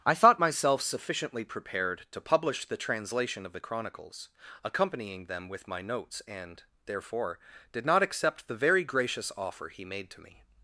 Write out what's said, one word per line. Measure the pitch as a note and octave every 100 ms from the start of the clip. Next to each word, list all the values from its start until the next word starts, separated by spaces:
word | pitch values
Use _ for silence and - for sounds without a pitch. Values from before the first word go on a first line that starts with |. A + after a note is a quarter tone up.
I | -
thought | D#3+ A3+ G3
myself | E3+ D3 C#3+ C3+
sufficiently | - C3 - D#3+ D3+ A#2+
prepared | A2 G#2 - F#2+ F#2 F2+ -
to | -
publish | - A#2 D#3+ B2
the | - G#2+
translation | - A2+ G#2 A#2+ B2 -
of | F#2+
the | F2+
chronicles, | - A2+ G#2+ - E2 - - _ - -
accompanying | A2+ - F#3+ C3 G#2 F#2+ F2+
them | F2+ F#2
with | F#2+ -
my | F2+
notes, | G2 A#2+ F2 - -
and, | G2 F2 E2+ _ _ -
therefore, | G2+ - A2+ G2 E2+ - - -
did | A#2+
not | C3 F#3
accept | F3+ - D#3+ - -
the | A2
very | C#3+ F#3
gracious | D3+ C3 B2 - - -
offer | F#2+ - E2
he | -
made | F#2 G2 F#2
to | -
me. | E2+ F#2+ _ _